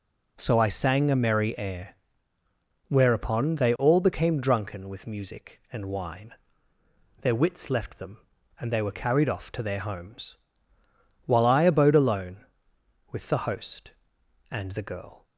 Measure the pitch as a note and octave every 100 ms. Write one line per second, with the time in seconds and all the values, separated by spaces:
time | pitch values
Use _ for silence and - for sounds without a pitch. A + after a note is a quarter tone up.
0 | _ _ _ - - A#2 A2 - C3+ C#3
1 | D3 C3+ A#2 G#2+ G#2+ - G2+ F2+ G2+ _
2 | _ _ _ _ _ _ _ _ _ C3+
3 | B2+ A2+ - A2+ C#3+ D#3 B2 A#2+ C#3 F3
4 | F3+ - E3 D#3 B2+ A#2 G2+ G2 G2 G2
5 | - G#2 G2 - - - _ A2+ G2 G2
6 | F2 F2+ A2+ - _ _ _ _ _ _
7 | _ _ C3 A#2 E3+ - - B2 - -
8 | F#2 - _ _ _ _ A#2 A2 G2+ -
9 | B2 C3+ C#3 F#2 - - G#2+ G2 G2+ F#2
10 | F2+ A2+ - _ _ _ _ _ _ _
11 | _ _ - A#2+ A#2+ C3+ F3 D3+ D3 D3
12 | C3 G2+ F2+ F#2+ _ _ _ _ _ _
13 | _ A2 - C3 - G2+ - - - _
14 | _ _ _ _ _ A#2+ F#2+ G2 G2 F2
15 | D2 - _